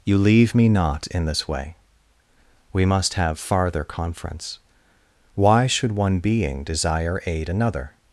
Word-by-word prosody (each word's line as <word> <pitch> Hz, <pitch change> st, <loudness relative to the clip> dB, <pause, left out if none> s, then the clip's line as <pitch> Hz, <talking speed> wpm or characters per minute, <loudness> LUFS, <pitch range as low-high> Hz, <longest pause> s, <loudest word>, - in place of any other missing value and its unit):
you 100 Hz, -1 st, +2 dB
leave 110 Hz, +3 st, +5 dB
me 115 Hz, -1 st, +6 dB
not 85 Hz, -8 st, +1 dB
in 85 Hz, -3 st, -4 dB
this 75 Hz, -2 st, -2 dB
way; 70 Hz, +5 st, -7 dB, 1.0 s
we 95 Hz, -1 st, +1 dB
must 95 Hz, -2 st, +1 dB
have 80 Hz, -4 st, -1 dB
farther 90 Hz, -6 st, -1 dB
conference. 85 Hz, -1 st, -9 dB, 0.8 s
Why 110 Hz, +5 st, +5 dB
should 125 Hz, -1 st, +1 dB
one 100 Hz, -3 st, 0 dB
being 80 Hz, -11 st, -1 dB
desire 80 Hz, +3 st, -2 dB
aid 80 Hz, -1 st, -5 dB
another? 85 Hz, -, -3 dB
90 Hz, 140 wpm, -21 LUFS, 80-100 Hz, 1.0 s, me